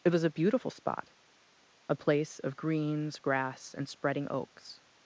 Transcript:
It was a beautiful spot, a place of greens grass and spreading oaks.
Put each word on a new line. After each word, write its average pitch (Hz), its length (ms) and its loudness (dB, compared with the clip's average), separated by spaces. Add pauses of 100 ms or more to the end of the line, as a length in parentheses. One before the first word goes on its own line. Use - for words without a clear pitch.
It 175 80 6
was 165 120 2
a 165 80 4
beautiful 208 400 2
spot, - 400 -6 (760)
a - 80 4
place - 440 0
of 139 160 -4
greens 151 640 0
grass 131 560 -2
and 139 120 -4
spreading 143 440 -2
oaks. - 500 -8 (240)